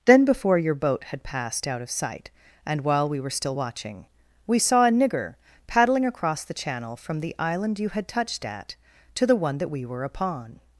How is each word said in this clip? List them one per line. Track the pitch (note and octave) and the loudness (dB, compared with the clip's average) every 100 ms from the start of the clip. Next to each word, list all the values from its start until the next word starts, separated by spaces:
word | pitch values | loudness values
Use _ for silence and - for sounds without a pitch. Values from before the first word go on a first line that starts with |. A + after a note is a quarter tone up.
"Then, | - C4 | 10 8
before | C#4 C4 G3 F3+ | 8 2 4 2
your | D#3+ | 2
boat | C#3+ D3 C3 | 0 0 -2
had | - C#3 | -4 -12
passed | - C#3 A#2 - C#3+ | -8 -6 -6 -6 -6
out | B2 | -6
of | B2 | -6
sight, | - C3 - - _ _ _ | -6 -6 -8 -16 _ _ _
and | - D3+ | -6 -2
while | C#3+ C#3+ D3 | 0 2 0
we | D3 | -2
were | C3+ | -4
still | - C#3+ | -4 -4
watching, | C3+ B2 - G#2+ G2 F2+ _ _ _ - | -4 -6 -6 -12 -14 -20 _ _ _ 0
we | A#3 | 0
saw | - B3 A#3+ | 4 6 6
a | |
nigger | A#3 C4 D3+ F2+ - _ _ - | 4 2 0 -6 -12 _ _ 0
paddling | A#3 A#3+ C4 | 4 4 4
across | B3+ - E3 D#3 | 0 -2 -4 -4
the | - | -8
channel | E3 - B2 A#2 A#2 | -8 -6 -6 -8 -10
from | - D#3 | -6 -6
the | E3 - | -6 -4
island | E3 F3 G#3+ G#3 | -4 -2 -2 -2
you | G#3+ | -2
had | G#3+ G3+ | -4 -4
touched | A#3+ A3+ - | -4 -4 -6
at | A2 G2+ - - _ _ _ | -8 -10 -14 -20 _ _ _
to | - B3 | 0 4
the | |
one | A#3+ D#3 C#3 | 4 2 -2
that | D3 | -4
we | D3 B2 | -6 -6
were | B2 | -6
upon. | C3+ - F#3 C#3+ A2+ B2+ _ | -8 -4 -4 -4 -10 -18 _